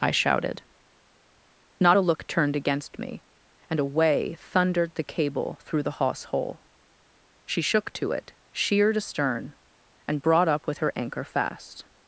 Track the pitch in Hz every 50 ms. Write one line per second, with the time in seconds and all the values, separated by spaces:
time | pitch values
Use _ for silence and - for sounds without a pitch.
0 | - 147 147 - - 143 - - - - - - - _ _ _ _ _ _ _
1 | _ _ _ _ _ _ _ _ _ _ _ _ _ _ _ _ 180 175 180 202
2 | 185 175 160 - - - - 180 151 143 143 147 139 147 139 143 - - - -
3 | - - - 165 _ _ _ _ _ _ _ _ - _ 156 151 143 139 139 156
4 | 160 160 147 131 - - 165 - - - - 185 180 180 170 175 170 165 - -
5 | 151 - - - 151 143 139 135 - - 151 - - - - 151 143 151 147 -
6 | 139 131 139 - - - - 135 - - - - _ _ _ _ _ _ _ _
7 | _ _ _ _ _ _ _ _ _ - - 160 156 - - 214 - - _ -
8 | 147 113 73 - - - - _ _ _ _ - - - 202 202 202 214 214 214
9 | - - - - 143 135 120 117 123 147 - _ _ _ _ _ _ _ _ _
10 | _ - 151 143 - 165 165 165 180 170 151 156 - - 147 - 156 147 - -
11 | 123 117 - 131 143 - - 139 110 - - - - - - - - _ _ _
12 | _